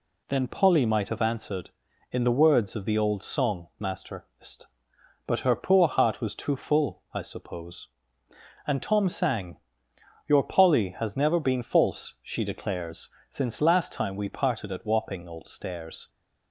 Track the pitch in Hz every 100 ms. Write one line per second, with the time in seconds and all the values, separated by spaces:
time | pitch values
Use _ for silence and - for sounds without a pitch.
0 | _ _ _ 139 127 - 190 170 117 110
1 | 98 107 110 117 - 95 - _ _ _
2 | _ 127 123 123 156 135 101 110 98 107
3 | 107 101 - - 120 92 85 _ 101 95
4 | - 95 _ _ - - - _ _ _
5 | _ _ - 120 131 117 - 190 160 -
6 | 117 - 110 - - 139 - 151 135 90
7 | _ 101 - 90 - 87 85 - - _
8 | _ _ _ - - - - 139 - 214
9 | 190 - 165 113 90 80 _ _ _ _
10 | _ _ - 147 - - 185 139 95 -
11 | 110 135 147 170 139 127 120 175 110 -
12 | - _ - - 98 95 - 92 85 82
13 | - _ _ - 123 - 156 180 - -
14 | 104 98 101 - 135 117 98 92 107 110
15 | - 92 85 82 - - 98 87 82 -
16 | - _ _ _ _